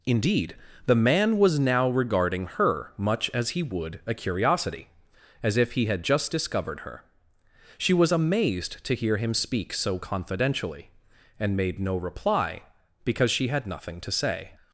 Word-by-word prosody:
Indeed, 120 -4 +1 0.3
the 125 - +6
man 185 - +5
was 190 -7 +5
now 130 -1 +3
regarding 95 -8 +1
her 90 - 0
much 110 +3 0
as 120 -1 -1
he 175 - -2
would 85 - -6
a - - -2
curiosity, - - -1 0.5
as 110 +2 +1
if 120 -1 +3
he 120 - +1
had 100 -5 -2
just 145 - +2
discovered 160 -1 -3
her. - - -13 0.7
She 185 - +3
was 175 -1 +5
amazed 165 - +1
to 130 - +1
hear 110 -3 0
him 115 +1 -2
speak 115 -2 -1
so 100 -3 -1
confidentially 100 +9 -3 0.5
and 105 -2 -1
made 95 0 -2
no 95 -1 -1
reply 90 -1 -1 0.4
because 120 -1 +2
she 130 - +1
had 140 -3 -2
nothing 85 -2 -9
to - - -8
say. - - -2
115 Hz, 160 wpm, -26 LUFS, 95-135 Hz, 0.7 s, the